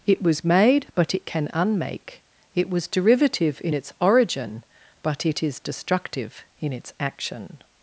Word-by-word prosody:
It 195 -1 +3
was 165 -1 +2
made, 215 +12 +5
but 175 -1 +2
it 190 - -3
can 155 -2 -2
unmake; 215 - -2 0.3
it 180 +1 0
was 175 -2 -1
derivative 195 - +3
in 165 -3 -1
its 140 -1 -4
origin, 140 - +3 0.4
but 155 +1 -2
it 160 0 0
is 150 -2 -2
destructive 140 -9 -5 0.2
in 150 -2 -3
its 125 -2 -10
action. 140 -1 -6
170 Hz, 155 wpm, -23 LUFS, 150-190 Hz, 0.4 s, made